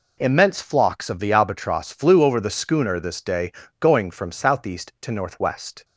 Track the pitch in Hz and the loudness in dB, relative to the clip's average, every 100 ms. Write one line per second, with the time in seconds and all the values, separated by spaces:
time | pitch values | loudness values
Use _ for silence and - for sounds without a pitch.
0 | _ _ 131 143 196 - - 143 101 - | _ _ 0 4 4 2 -2 0 0 -2
1 | - 95 101 107 104 98 - 80 - - | -10 -6 2 2 2 -2 -4 -4 -6 -2
2 | 147 185 143 120 104 - - 156 113 87 | 4 6 4 2 -4 -6 -2 -2 0 -2
3 | 85 - - 90 90 - - _ 160 135 | -6 -8 -4 -4 -4 -10 -20 _ 2 2
4 | 95 - 90 - 135 139 101 87 - _ | 0 -8 -10 -2 -2 0 -4 -10 -12 _
5 | - 107 87 - 92 - - - _ | -8 -6 -6 -4 -4 -4 -16 -18 _